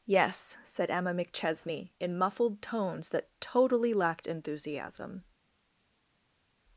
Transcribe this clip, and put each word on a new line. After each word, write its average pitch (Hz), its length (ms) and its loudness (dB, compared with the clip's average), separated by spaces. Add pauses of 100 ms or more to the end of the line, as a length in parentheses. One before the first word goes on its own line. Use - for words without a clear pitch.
"Yes," 190 560 2
said - 260 -2
Emma 180 240 0
McChesney, 170 840 -2
in 175 180 -2
muffled 208 440 2
tones 175 480 -4
that - 320 -4
totally 247 520 4
lacked 175 340 0
enthusiasm. 156 1000 -6 (1500)